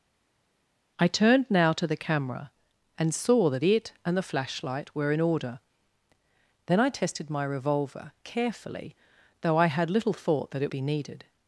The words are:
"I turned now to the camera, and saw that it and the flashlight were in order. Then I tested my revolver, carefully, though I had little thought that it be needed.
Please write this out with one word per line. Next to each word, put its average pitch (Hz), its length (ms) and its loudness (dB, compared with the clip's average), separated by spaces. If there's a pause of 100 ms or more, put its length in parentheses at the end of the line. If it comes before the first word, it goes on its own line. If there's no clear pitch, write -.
(960)
"I 175 120 4
turned 247 420 4
now 165 220 4
to 165 140 -2
the 151 100 -2
camera, 135 540 -4 (460)
and 160 160 0
saw 233 360 2
that 131 140 -2
it 214 280 2 (140)
and 175 100 0
the 190 60 0
flashlight 139 720 -6
were 147 160 0
in 156 80 0
order. 147 400 -2 (1080)
Then 185 120 4
I 269 100 4
tested 165 400 -6
my 143 140 -2
revolver, 139 720 -2 (100)
carefully, - 720 -6 (460)
though 160 160 2
I 170 80 6
had 160 240 0
little 214 240 0
thought - 380 -2
that 135 100 -4
it 143 100 -2
be 139 120 -6
needed. 143 440 -6 (240)